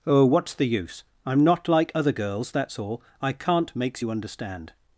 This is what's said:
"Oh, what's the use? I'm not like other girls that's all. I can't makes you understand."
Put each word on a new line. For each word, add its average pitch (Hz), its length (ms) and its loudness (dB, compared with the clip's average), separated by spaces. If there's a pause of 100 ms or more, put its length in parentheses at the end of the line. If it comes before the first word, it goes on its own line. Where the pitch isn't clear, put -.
"Oh, 139 180 8
what's 160 280 2
the 147 120 0
use? 110 380 -4 (220)
I'm 135 180 2
not 170 240 2
like 165 260 2
other 147 180 0
girls 104 400 -6
that's - 280 -8
all. 107 240 -8 (180)
I 135 120 -4
can't 170 420 -2
makes 123 260 -4
you 113 120 -4
understand." 101 640 -8 (240)